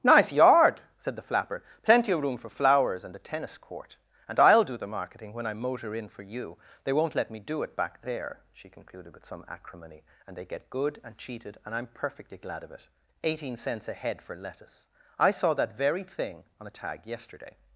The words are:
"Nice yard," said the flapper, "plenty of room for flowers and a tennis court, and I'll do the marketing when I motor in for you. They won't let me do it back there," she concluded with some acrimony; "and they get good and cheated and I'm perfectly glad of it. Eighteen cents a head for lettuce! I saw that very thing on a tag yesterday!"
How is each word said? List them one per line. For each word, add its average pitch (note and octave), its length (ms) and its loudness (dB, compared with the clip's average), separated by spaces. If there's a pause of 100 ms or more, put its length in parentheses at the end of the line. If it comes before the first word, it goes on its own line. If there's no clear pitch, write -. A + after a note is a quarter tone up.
"Nice B3 300 8
yard," G#3 480 8 (180)
said B2 180 -6
the G#2+ 60 -12
flapper, F#2+ 400 -2 (200)
"plenty A#3 300 6
of D#3+ 100 0
room C3 160 -2
for - 100 -12
flowers C3 560 2
and F#2 100 -12
a G2 40 -14
tennis - 400 -8
court, - 400 -16 (320)
and A2+ 100 0
I'll F#3+ 240 8
do B2+ 140 -6
the G#2+ 100 -8
marketing G#2 460 -8
when A#2 120 -6
I A2 60 -4
motor A2+ 420 -6
in A2 140 -8
for - 140 -16
you. G2+ 340 -10 (280)
They C3+ 100 -2
won't D#3 200 0
let B2 160 -2
me A2 80 -10
do D3 240 -6
it - 140 -8
back F2 240 -6
there," A#2 400 -8 (140)
she - 160 -20
concluded F2 440 -18
with - 120 -20
some F2 200 -14
acrimony; E2 580 -16 (220)
"and F#2 120 -14
they F#2 80 -12
get - 240 -10
good C#3+ 340 -4
and A2 140 -18
cheated A2+ 480 -12
and A2 80 -8
I'm A#2+ 140 -6
perfectly - 500 -10
glad F2+ 260 -10
of D#2 80 -18
it. - 160 -20 (360)
Eighteen D#3 340 -4
cents A2+ 320 -6
a G2+ 40 -6
head A2 280 -6
for - 140 -12
lettuce! - 520 -16 (300)
I F3+ 140 4
saw F3 200 0
that A#2+ 240 -2
very D3 280 -2
thing F#2 400 -8 (180)
on G#2+ 40 -12
a G#2 40 -10
tag D#2+ 400 -10
yesterday!" - 500 -12 (180)